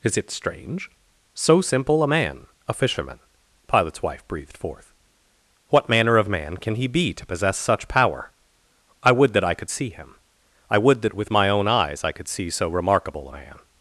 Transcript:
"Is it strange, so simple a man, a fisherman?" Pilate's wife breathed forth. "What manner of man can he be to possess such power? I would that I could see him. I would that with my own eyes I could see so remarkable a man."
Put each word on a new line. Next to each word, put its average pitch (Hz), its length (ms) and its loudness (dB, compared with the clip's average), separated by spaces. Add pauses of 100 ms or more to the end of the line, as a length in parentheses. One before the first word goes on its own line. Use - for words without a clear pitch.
"Is 113 140 0
it 101 140 -6
strange, - 580 -10 (440)
so 170 280 4
simple 151 420 0
a 147 40 0
man, 117 400 -2 (200)
a 117 60 -4
fisherman?" 69 460 -4 (480)
Pilate's 90 340 2
wife 76 260 -6
breathed 76 300 -12
forth. - 360 -12 (760)
"What - 220 4
manner 113 280 4
of 104 100 2
man 85 300 -6
can - 180 -4
he 123 120 -4
be 123 260 -2
to - 120 -14
possess 95 320 -2
such - 300 -2
power? 117 440 0 (720)
I 127 80 6
would 127 220 4
that 101 100 4
I 87 100 0
could - 180 -8
see 131 200 -8
him. 71 260 -20 (540)
I 104 80 2
would 120 240 4
that 107 120 0
with 101 180 -6
my 101 180 4
own 101 180 2
eyes 90 360 0
I 80 80 -2
could - 160 -14
see 90 220 -6
so 82 200 -4
remarkable 87 600 0
a 67 40 -16
man." 69 280 -18 (220)